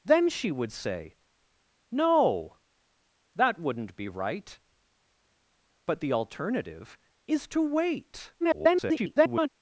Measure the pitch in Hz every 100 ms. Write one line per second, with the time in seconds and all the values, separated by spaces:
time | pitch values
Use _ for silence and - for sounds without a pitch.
0 | 196 320 349 - 208 131 117 - 113 90
1 | 78 _ _ _ _ _ _ _ _ 254
2 | 330 330 190 95 80 _ _ _ _ _
3 | _ _ _ 170 254 196 156 117 107 -
4 | 101 92 95 131 - - _ _ _ _
5 | _ _ _ _ _ _ _ _ - 160
6 | 147 120 110 - 170 240 90 80 104 -
7 | _ _ - 302 - 320 302 302 349 277
8 | - - - _ 339 349 320 359 190 320
9 | 202 - - 240 302 _